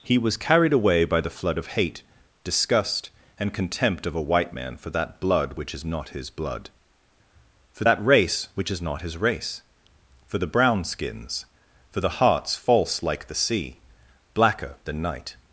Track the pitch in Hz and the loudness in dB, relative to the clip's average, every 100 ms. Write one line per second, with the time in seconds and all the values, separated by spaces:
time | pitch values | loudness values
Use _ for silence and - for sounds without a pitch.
0 | - 123 113 - - 165 165 139 104 85 | 4 2 4 -2 2 4 6 4 6 6
1 | 82 82 82 - 90 80 76 - 87 - | 4 2 0 -2 -2 -2 -2 -2 -2 -4
2 | _ _ _ _ - - - 117 101 - | _ _ _ _ -4 -2 2 2 2 -6
3 | - _ _ _ 101 104 90 - 120 82 | -8 _ _ _ -6 -2 -4 0 -2 -2
4 | 87 78 73 87 87 65 64 62 - 80 | -4 -4 0 0 0 -6 -10 -10 -6 -4
5 | 80 - 92 87 69 69 73 73 80 80 | -4 -4 0 0 0 -6 -8 -8 -6 -6
6 | - 71 64 - 78 57 50 _ _ _ | -8 -12 -12 -8 -8 -8 -12 _ _ _
7 | _ _ _ _ _ _ _ - 120 95 | _ _ _ _ _ _ _ 0 2 4
8 | 107 135 87 - - - 95 90 85 73 | 4 4 4 -2 -6 -6 -6 -4 -4 -6
9 | 85 82 113 98 - - _ _ _ _ | -8 -2 -2 -2 -8 -14 _ _ _ _
10 | _ _ _ 95 85 120 127 107 82 - | _ _ _ -4 0 4 4 2 -2 -6
11 | 67 55 57 - - _ _ _ _ 101 | -8 -8 -10 -12 -12 _ _ _ _ -4
12 | 87 - 123 78 - - - 117 82 - | -4 2 4 4 -2 -4 2 4 2 -2
13 | 82 76 - - - 113 67 - _ _ | -2 -4 -6 -4 -2 -2 -4 -12 _ _
14 | _ _ _ 107 110 - 69 71 - 76 | _ _ _ 2 2 2 -10 -10 -8 -4
15 | 85 65 - - _ | -4 -6 -12 -18 _